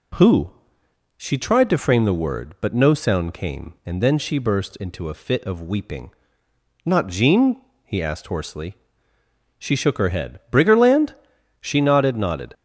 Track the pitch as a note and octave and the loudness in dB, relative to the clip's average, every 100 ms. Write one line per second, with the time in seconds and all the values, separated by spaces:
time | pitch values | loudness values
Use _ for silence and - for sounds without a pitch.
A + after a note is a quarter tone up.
0 | _ - G#3 C#3+ - _ _ _ _ _ | _ 4 4 4 0 _ _ _ _ _
1 | _ _ - C3+ - A#3+ B3+ D#3 - A#2+ | _ _ -8 -6 0 2 2 0 2 2
2 | G#2+ F2 D#2 A#1+ C2 - G#2+ A#2+ C#3+ D3+ | 2 0 -2 -6 -10 -8 -4 2 4 4
3 | - F#2+ E2+ - F2 C#2 C#2+ - - F2+ | 0 0 -2 -6 -8 -8 -14 -14 -8 -2
4 | B2 D3 - C#3+ A#2 G2 F#2 - F#2 - | 0 0 -2 -4 -2 -2 -4 -10 -12 -8
5 | E2 D#2 - B2+ - F2 E2+ G2+ - C#2+ | -10 -10 -6 -4 -4 -10 -6 -6 -6 -12
6 | A#1 _ _ _ _ _ _ _ E3 F3+ | -12 _ _ _ _ _ _ _ -2 -2
7 | F#2+ F2+ B2+ G3+ C4 - _ _ _ G2 | -2 0 2 4 2 0 _ _ _ -4
8 | D#2+ D#2 - E2+ - D#2 E2 - _ _ | -4 -6 -8 -8 -8 -10 -12 -14 _ _
9 | _ _ _ _ _ _ - C#3 D3+ C3+ | _ _ _ _ _ _ -4 0 0 0
10 | F#2+ F2 B1+ - _ A#2+ E3+ A3 B3 C#4+ | -2 -2 -6 -12 _ 2 4 6 6 4
11 | D4+ - _ _ _ _ - C#3+ C#3+ C#3+ | 0 -6 _ _ _ _ -4 0 2 2
12 | C3+ A#2 F#2+ D2+ B1 - | 2 0 -2 -4 -8 -14